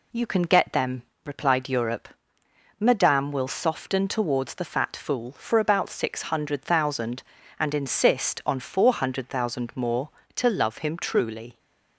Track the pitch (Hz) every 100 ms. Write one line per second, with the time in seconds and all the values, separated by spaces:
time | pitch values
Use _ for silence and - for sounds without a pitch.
0 | _ 233 240 185 175 180 - 143 127 127
1 | - _ - - 143 131 120 127 117 113
2 | - - _ _ _ _ _ _ 220 233
3 | 165 139 143 143 131 - 170 - - 190
4 | 190 - 185 135 131 - 180 139 120 -
5 | - 131 120 - - 226 214 202 - -
6 | - - - 156 151 143 - 170 151 139
7 | 113 123 - - - - 151 147 139 -
8 | 233 143 - - - 135 - - 226 -
9 | 131 127 123 131 120 123 120 - 120 120
10 | 151 _ _ - 247 180 110 - 151 165
11 | - 147 113 110 120 - _ _ _